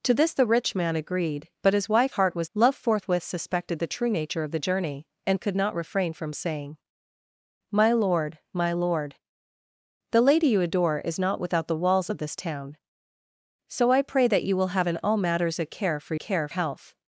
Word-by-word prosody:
To 245 - +4
this 315 +5 +3
the 260 -3 +3
rich 230 +2 +2
man 170 -3 -1
agreed; 160 -2 -3
but 195 +1 +4
his 200 -1 0
wife, 235 +5 +3
heart 185 -3 +1
was 165 -1 -2
Love, 245 +5 +5
forthwith 200 -8 0
suspected 175 -1 -4
the 170 - -2
true 240 +7 -2
nature 160 -4 -2
of 155 - -4
the 160 - -2
journey, 160 -4 -2 0.2
and 190 -1 +2
could 200 0 -3
not 195 -1 0
refrain 170 +1 -2
from 155 -2 -7
saying 150 -2 -5 0.9
"My 215 +2 +4
lord, 170 -9 +1
my 175 -1 0
lord, 170 -4 -1 1.0
the 230 0 +5
Lady 295 +4 +5
you 210 -6 +3
adore 170 -3 +1
is 170 +2 -4
not 190 +1 0
without 170 -3 -1
the 165 -2 -1
walls 185 +2 +2
of 210 - -3
this 150 0 -6
town, 145 -3 -7 0.9
so 245 0 +2
I 265 +1 +5
pray 270 -2 +2
that 215 -5 +2
you 195 -1 +1
will 185 0 0
have 180 -2 +1
in 165 -1 -1
all 215 +1 +2
matters 170 -2 0
a 165 - -1
care 165 -3 -3
for 160 +2 -6
care 155 -1 -2
health." 170 -6 -4
180 Hz, 200 wpm, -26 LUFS, 160-205 Hz, 1.0 s, Love